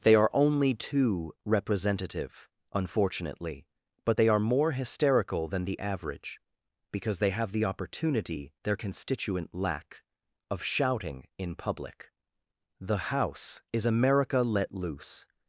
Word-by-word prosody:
"They 110 Hz, -, +9 dB
are 110 Hz, 0 st, +6 dB
only 145 Hz, -1 st, +5 dB
too 110 Hz, -, 0 dB
representative, 100 Hz, -3 st, -1 dB, 0.2 s
unfortunately, 95 Hz, -5 st, -2 dB, 0.4 s
but 115 Hz, -1 st, +3 dB
they 115 Hz, +1 st, +5 dB
are 105 Hz, -1 st, +6 dB
more 125 Hz, +9 st, +3 dB
hysterical 130 Hz, -, +2 dB
than 95 Hz, -2 st, -2 dB
the 95 Hz, 0 st, -4 dB
average 95 Hz, -5 st, -6 dB, 0.5 s
because 100 Hz, -1 st, -2 dB
they 100 Hz, -2 st, +3 dB
have 110 Hz, 0 st, -2 dB
the 110 Hz, +1 st, +1 dB
opportunity 95 Hz, -, -2 dB
their 105 Hz, -1 st, 0 dB
constituent 100 Hz, -3 st, -3 dB
lack, 90 Hz, -5 st, -4 dB, 0.5 s
of -, -, -4 dB
shouting 105 Hz, -, 0 dB
in 90 Hz, -3 st, -5 dB
public. -, -, -7 dB, 0.7 s
The -, -, -2 dB
House -, -, +1 dB
is 115 Hz, 0 st, +2 dB
America 130 Hz, +3 st, +4 dB
let 105 Hz, -5 st, 0 dB
loose. 85 Hz, -6 st, -4 dB
105 Hz, 125 wpm, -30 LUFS, 95-120 Hz, 0.7 s, They